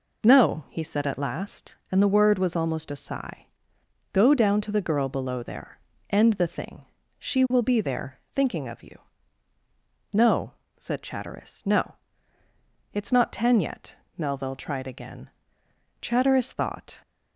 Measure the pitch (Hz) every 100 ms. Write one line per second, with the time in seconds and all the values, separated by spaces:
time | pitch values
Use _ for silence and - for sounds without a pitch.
0 | _ _ 214 269 165 151 - - 156 147
1 | 143 - 139 135 202 - - - _ 185
2 | 202 208 214 196 185 170 165 160 - 143
3 | - 139 - - _ _ _ _ _ _
4 | _ 190 240 285 208 208 202 208 175 147
5 | 135 139 131 127 120 107 - - _ _
6 | _ 202 233 202 175 - - - - _
7 | _ _ - 262 262 254 233 247 160 123
8 | 131 - _ - 269 156 127 113 - -
9 | _ _ _ _ _ _ _ _ _ _
10 | _ 196 233 135 98 _ _ _ - 160
11 | - 107 101 - - - 196 202 - -
12 | _ _ _ _ _ _ _ _ _ 202
13 | - 247 - - 233 240 147 - - -
14 | _ - 147 139 135 135 - 135 131 127
15 | 110 107 131 _ _ _ _ _ _ _
16 | - 240 262 262 - - 127 - - -
17 | _ _ _